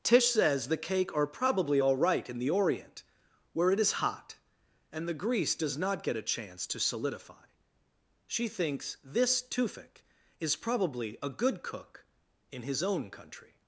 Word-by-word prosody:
Tish 240 +1 +8
says 145 - +3
the 160 +2 +1
cake 185 +1 -1
are 150 -1 +3
probably 180 - +1
all 135 -1 +4
right 175 +1 +2
in 120 0 -6
the 130 +4 0
Orient, 195 0 0 0.5
where 175 +2 +3
it 195 - +2
is 215 -1 +5
hot - - -3 0.5
and 160 +1 -6
the 170 - -1
grease 210 - +1
does 150 -3 -2
not 190 +2 -1
get 115 - -1
a 110 - -5
chance 95 -6 -3
to - - -3
solidify. - - -2 0.8
She 235 - -1
thinks 155 -9 -3
this 250 - +3
Tufik 250 -2 -4 0.4
is 155 -2 +1
probably 155 - -2
a 140 - -3
good 250 - -1
cook - - -10 0.5
in 125 -3 -10
his 140 +4 -2
own 190 - -1
country. - - -16
165 Hz, 165 wpm, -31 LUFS, 140-210 Hz, 0.8 s, Tish